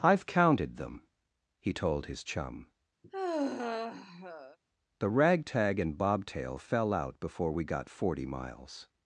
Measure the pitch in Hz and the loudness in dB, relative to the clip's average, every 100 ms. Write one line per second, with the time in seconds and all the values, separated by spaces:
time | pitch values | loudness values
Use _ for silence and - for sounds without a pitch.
0 | 165 196 - 175 170 139 73 60 64 60 | 6 4 2 4 6 6 2 -6 -10 -10
1 | _ _ _ _ _ _ - - 87 73 | _ _ _ _ _ _ -4 0 0 0
2 | 73 69 - - 65 57 - _ _ _ | -4 -10 -8 -6 -6 -10 -16 _ _ _
3 | - 381 370 320 277 247 240 226 226 208 | -14 -6 -4 -2 -2 -4 -6 -6 -8 -10
4 | 190 175 185 160 135 156 _ _ _ _ | -18 -18 -16 -16 -18 -20 _ _ _ _
5 | 101 117 156 180 151 123 104 101 80 76 | 0 4 6 4 2 2 2 2 0 2
6 | 98 104 92 78 64 67 - 117 107 95 | 2 2 -2 -6 -6 -8 -2 0 2 0
7 | 69 - 82 - 85 78 78 73 - - | -2 -6 -8 -2 0 0 -2 -4 -6 -2
8 | 95 71 65 65 64 58 65 - - _ | -2 0 -4 -6 -8 -12 -16 -18 -20 _